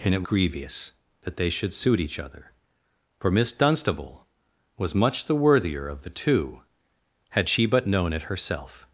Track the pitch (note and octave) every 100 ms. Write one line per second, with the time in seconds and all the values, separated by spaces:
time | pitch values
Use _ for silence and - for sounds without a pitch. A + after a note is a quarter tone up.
0 | G2 F#2+ F2+ G2+ F2 D2 C2+ - - _
1 | _ _ - D#2+ F2 - G2 - B2+ G#2+
2 | D2+ - C#2 C#2+ - _ _ _ _ _
3 | _ _ G2 G2 A#2 - C#3+ D#3 - D2+
4 | C#2+ D2 _ _ _ _ _ - F#2 G2+
5 | A#2+ - - D3+ D3 C#3 F2 D2 C#2+ C#2+
6 | - - - A#2+ C#2 A#1+ _ _ _ _
7 | _ _ _ - F#2 - A2+ B2+ G2+ G2
8 | F2 D#2+ - F#2+ - D#2 - - _